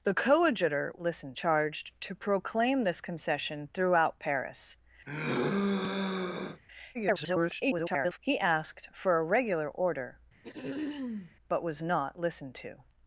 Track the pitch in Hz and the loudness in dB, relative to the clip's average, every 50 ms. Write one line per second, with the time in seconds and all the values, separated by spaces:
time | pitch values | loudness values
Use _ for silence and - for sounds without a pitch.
0 | _ 202 185 - - 226 285 330 349 320 240 - 180 151 147 143 143 156 - - | _ 0 0 2 6 6 6 8 8 4 4 4 2 2 2 0 -2 -4 -6 -4
1 | 170 170 165 - - 135 127 - - 170 156 151 151 151 151 - - - _ _ | -4 -2 -2 -2 -8 -8 -8 0 2 4 4 4 4 2 -2 -6 -10 -12 _ _
2 | - - 190 - - 208 202 190 190 - - 226 233 254 269 269 233 185 160 - | -8 -8 -8 -6 0 0 0 2 0 -2 0 2 2 4 2 2 2 0 0 -2
3 | - - 175 156 - 170 151 147 - - 156 147 147 143 - 185 185 180 180 165 | -4 -6 -6 -4 -2 -2 -2 0 -2 -6 -6 -6 -8 -8 -2 2 4 6 6 6
4 | 160 - - _ - 156 143 131 120 76 - - - - - _ _ - - - | 6 4 0 _ -2 0 0 0 -2 -4 -6 -8 -8 -8 -10 _ _ -20 -20 -18
5 | - - 147 151 151 - - - - 202 196 202 202 196 196 190 190 190 196 196 | -12 -8 -6 -4 -2 -2 0 0 0 2 0 2 2 0 0 0 -2 -2 -2 -2
6 | 196 190 190 185 185 180 180 180 185 - - - _ - - - - - - 240 | -2 -2 -2 -4 -4 -4 -4 -6 -8 -8 -10 -14 _ -20 -18 -18 -18 -12 -8 -2
7 | 214 180 151 - - - 180 165 170 175 - - - 277 214 170 165 180 196 143 | 0 2 2 2 0 0 2 2 2 0 -2 -2 0 0 0 0 0 0 0 0
8 | 131 180 175 - - 254 285 - 202 180 160 156 160 - - - - - - - | 0 0 -2 -2 -2 -2 0 2 2 2 2 2 0 -2 -4 -6 -14 -14 -16 -2
9 | - 190 175 160 160 160 190 247 262 220 180 160 151 143 - - 185 180 151 135 | 2 2 4 4 4 2 2 2 2 2 0 0 -2 -4 -2 -2 0 0 0 -2
10 | 123 123 - - - - - - - - - - 254 269 269 285 302 285 294 285 | -6 -8 -12 -20 -20 -20 -20 -18 -18 -16 -14 -10 -8 -6 -6 -4 -4 -6 -6 -6
11 | 262 247 220 208 180 160 - _ _ _ 180 147 - 170 151 - 160 165 180 156 | -6 -6 -6 -8 -10 -12 -20 _ _ _ -2 -2 -2 -2 -4 -4 -2 0 0 0
12 | 139 135 - 175 170 170 - - 147 131 123 - - - - - - _ _ _ | 0 -2 -4 -4 -4 -4 -4 -4 -10 -10 -12 -12 -12 -12 -14 -16 -20 _ _ _
13 | - | -20